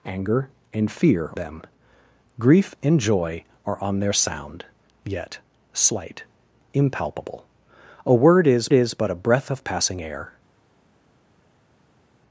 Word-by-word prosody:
Anger 105 +8 -3 0.2
and 110 0 -2
fear - - +1
them; - - -11 0.7
grief 155 - +4
and 160 +3 +4
joy 90 -8 -2 0.2
Are - - -6
on 100 0 -3
their 100 0 -1
sound; 100 - -1 0.4
yet - - -9 0.3
slight, - - +1 0.5
impalpable: 130 - -3 0.6
A 130 - +5
word 165 +8 +6
is 120 -3 +3
is 120 -4 +4
but 105 -3 -3
a 90 - -5
breath 120 +9 0
of 135 -1 -6
passing 90 0 -1
air. 80 -1 -11
110 Hz, 115 wpm, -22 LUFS, 95-135 Hz, 0.7 s, word